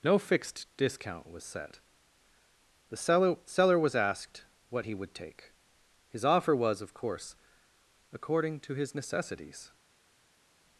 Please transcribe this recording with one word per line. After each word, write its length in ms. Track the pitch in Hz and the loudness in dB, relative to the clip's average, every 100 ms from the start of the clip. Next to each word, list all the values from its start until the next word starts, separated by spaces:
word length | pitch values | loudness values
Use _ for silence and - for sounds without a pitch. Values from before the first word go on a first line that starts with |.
No 140 | 147 196 | 6 4
fixed 480 | - 180 - - - - | 4 0 0 -12 -16 -2
discount 520 | 135 - 107 85 - | -2 0 -10 -10 -12
was 140 | 85 | -16
set. 360 | - 92 73 - _ _ _ _ _ _ _ _ _ _ _ | -10 -10 -10 -16 _ _ _ _ _ _ _ _ _ _ _
The 80 | 110 | -4
seller 380 | - 175 185 160 | 4 6 4 2
seller 340 | - - 185 175 | -2 4 6 6
was 180 | 151 123 | 4 2
asked 500 | 101 98 - - - _ _ | 0 0 -10 -20 -20 _ _
what 160 | 120 | -6
he 100 | 110 | -6
would 220 | 101 95 | -8 -8
take; 380 | - 82 - - _ _ _ _ _ _ | -12 -14 -16 -20 _ _ _ _ _ _
his 160 | 117 | -2
offer 280 | 131 170 - | 2 4 4
was, 280 | 139 113 101 | 2 2 0
of 120 | 104 | -6
course, 440 | - 120 87 - - _ _ _ _ _ _ _ | -8 -6 -6 -10 -18 _ _ _ _ _ _ _
according 480 | 117 - 160 160 151 | -14 -2 -2 -2 -8
to 160 | - | -8
his 180 | 135 139 | -6 -4
necessities. 760 | 147 - - - 90 73 - - _ _ _ _ _ _ _ _ _ _ | -6 -4 -4 -4 -10 -12 -16 -20 _ _ _ _ _ _ _ _ _ _